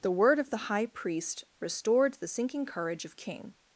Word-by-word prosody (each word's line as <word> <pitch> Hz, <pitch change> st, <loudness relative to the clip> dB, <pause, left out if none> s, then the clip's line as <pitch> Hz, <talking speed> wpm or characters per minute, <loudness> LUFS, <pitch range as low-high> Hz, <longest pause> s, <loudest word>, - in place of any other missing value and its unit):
The 190 Hz, -, +1 dB
word 220 Hz, +11 st, +6 dB
of 285 Hz, -2 st, -2 dB
the 230 Hz, -, -2 dB
high 215 Hz, 0 st, -1 dB
priest 165 Hz, -7 st, -3 dB, 0.2 s
restored 245 Hz, +9 st, +3 dB
the 275 Hz, -, -9 dB
sinking 255 Hz, +4 st, -2 dB
courage 170 Hz, -8 st, -5 dB
of -, -, -15 dB
king. -, -, -11 dB
225 Hz, 190 wpm, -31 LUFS, 180-270 Hz, 0.2 s, word